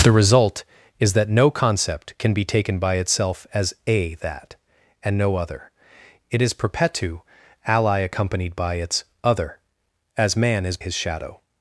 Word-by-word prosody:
The 120 - +9
result 110 +1 +6 0.4
is 105 -3 +4
that 105 0 +3
no 125 +7 +6
concept 115 -8 -1
can 110 - +1
be 105 0 0
taken 95 -2 0
by 95 0 +1
itself 90 0 0
as 100 -3 -1
a'' 95 -8 +1
that - - -9 0.5
and 100 0 -1
no 100 -1 +1
other." 85 -3 -7 0.6
It 120 - 0
is 125 -3 +2
perpetu 100 - -2 0.5
ally 110 -3 +3
accompanied 95 -2 -3
by 85 -1 -3
its 85 0 -1 0.2
''other" 120 -3 0 0.6
as 105 -1 +2
man 115 -4 +2
is 90 -1 -4
his 90 -1 -7
shadow. 80 -2 -5
100 Hz, 155 wpm, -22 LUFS, 90-110 Hz, 0.6 s, The